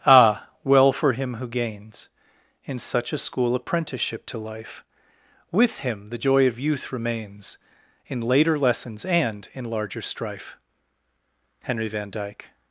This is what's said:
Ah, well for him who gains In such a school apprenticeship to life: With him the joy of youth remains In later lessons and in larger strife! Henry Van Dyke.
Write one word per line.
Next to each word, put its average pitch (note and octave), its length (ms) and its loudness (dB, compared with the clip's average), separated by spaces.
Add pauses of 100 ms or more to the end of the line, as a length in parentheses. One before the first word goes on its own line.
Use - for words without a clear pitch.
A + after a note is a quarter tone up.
Ah, A#2+ 420 6 (160)
well C3+ 280 6
for C3 220 2
him B2+ 220 -4
who B2 120 -8
gains A2 600 -6 (560)
In B2+ 140 -6
such - 340 -2
a C#3 60 -2
school B2 340 0
apprenticeship B2+ 720 -4
to - 120 -6
life: A2 440 -12 (680)
With A3 280 2
him G#2 280 -4
the A#2 100 -6
joy C3+ 300 4
of A2+ 100 0
youth C#3+ 340 -4
remains A2+ 680 -6 (480)
In B2 140 -4
later D3 360 4
lessons B2 480 0
and C3 480 -2
in B2+ 120 -8
larger A2+ 360 -4
strife! - 560 -8 (1040)
Henry A2+ 260 -4
Van G#2 220 -6
Dyke. G#2 420 -10 (180)